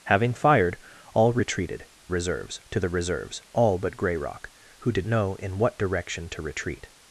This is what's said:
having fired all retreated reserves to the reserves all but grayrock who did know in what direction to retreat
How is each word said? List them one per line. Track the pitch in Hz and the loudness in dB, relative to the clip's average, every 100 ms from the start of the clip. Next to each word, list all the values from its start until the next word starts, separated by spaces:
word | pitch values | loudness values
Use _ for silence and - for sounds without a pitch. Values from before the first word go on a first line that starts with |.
having | - 101 120 | 4 4 4
fired | 120 147 139 90 - - - - | 2 4 6 4 0 -16 -20 -2
all | 110 113 | 4 4
retreated | 120 104 - 85 - - - - | 4 0 -2 -4 -6 -12 -20 -4
reserves | 87 87 67 50 - - | -2 -2 -4 -6 -14 -4
to | 104 | -2
the | 90 | 0
reserves | 90 87 76 52 - - | 0 0 -4 -6 -12 -6
all | - 117 92 | 2 2 2
but | 95 - | -2 -2
grayrock | 95 85 67 - - - - - | -2 0 -4 -8 -18 -20 -20 -4
who | 123 | -2
did | 104 95 | 0 0
know | 113 98 98 | 0 0 -4
in | 98 95 | -6 0
what | 123 - | 0 0
direction | 98 90 - - 82 | -2 -2 -4 -10 -8
to | - | -8
retreat | 78 - - 67 - - - | -8 -8 -8 -8 -14 -20 -20